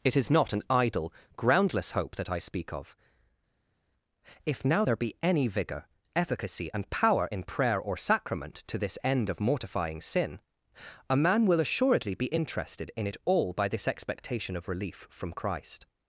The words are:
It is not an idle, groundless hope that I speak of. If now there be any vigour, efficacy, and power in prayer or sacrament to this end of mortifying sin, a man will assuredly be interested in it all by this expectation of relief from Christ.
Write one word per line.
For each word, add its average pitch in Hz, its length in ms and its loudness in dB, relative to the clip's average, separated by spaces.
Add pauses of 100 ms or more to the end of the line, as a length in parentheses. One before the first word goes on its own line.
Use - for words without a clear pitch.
It 127 140 2
is 135 140 2
not 151 200 4
an 104 160 -2
idle, 113 460 2 (220)
groundless 131 560 4
hope - 240 -2
that - 140 -6
I 90 100 -2
speak - 340 -4
of. 71 220 -10 (1500)
If - 200 -4
now 165 200 4
there 123 140 2
be 120 260 -4
any 165 240 2
vigour, 95 420 -4 (280)
efficacy, 110 560 -2
and 101 180 -4
power 139 420 2
in 95 140 -4
prayer 117 340 0
or 95 180 -4
sacrament 87 680 -2
to - 100 -6
this 98 260 -2
end 127 260 0
of 92 120 -4
mortifying 87 600 -2
sin, 131 380 -2 (680)
a 131 80 2
man 196 300 4
will 170 140 6
assuredly 147 540 2
be 127 120 -2
interested - 680 -4
in 104 120 -2
it 101 180 -4
all 147 280 2
by 101 160 0
this 104 180 -2
expectation - 680 -4
of 87 140 -6
relief 95 400 -6
from 87 240 -8
Christ. - 540 -6 (220)